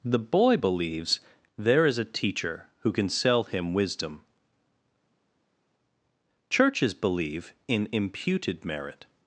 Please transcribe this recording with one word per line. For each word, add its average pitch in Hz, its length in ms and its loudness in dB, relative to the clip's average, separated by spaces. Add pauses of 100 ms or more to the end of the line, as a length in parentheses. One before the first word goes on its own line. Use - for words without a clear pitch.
The 120 160 0
boy 208 380 4
believes 85 640 -2 (380)
there 123 280 4
is 123 140 2
a 113 60 -2
teacher - 600 -4 (160)
who 110 100 2
can 101 160 0
sell 120 340 2
him 87 300 -4
wisdom. 82 500 -2 (2250)
Churches 254 420 2
believe 85 580 -4 (160)
in 110 240 0
imputed 107 720 -4
merit. 73 440 -10 (200)